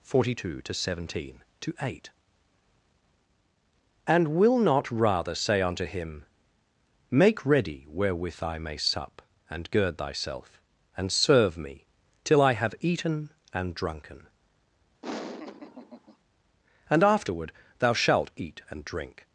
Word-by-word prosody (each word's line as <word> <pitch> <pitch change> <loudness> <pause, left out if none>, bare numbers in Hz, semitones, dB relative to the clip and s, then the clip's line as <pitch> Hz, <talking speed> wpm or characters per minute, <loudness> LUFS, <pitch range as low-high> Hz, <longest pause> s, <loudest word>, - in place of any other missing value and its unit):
Forty 125 -3 0
two 85 -9 -8
to - - -9
seventeen 80 -8 -6 0.2
to - - -6
eight - - -7 2.0
And 165 0 +4
will 210 +11 +5
not 145 - +3
rather 100 -7 +1
say 105 -3 +2
unto 90 0 -2
him, 80 -6 -9 0.9
Make 195 - +5
ready 80 - +1
wherewith 90 -2 -3
I 80 -1 -5
may 80 -1 -9
sup, - - -1 0.3
and 80 +1 -10
gird 100 -5 +1
thyself, 70 -2 -7 0.4
and 95 0 -4
serve 100 - +5
me, 70 -3 -13 0.4
till 155 -2 +6
I 135 -2 +6
have 110 0 -2
eaten 160 -3 -2 0.2
and 90 -1 -5
drunken; 80 -3 -9 2.6
and 150 +4 +5
afterward 200 - +2 0.3
thou - - +4
shalt - - +3
eat - - -11
and - - -12
drink? - - -10
95 Hz, 120 wpm, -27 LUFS, -, 2.6 s, till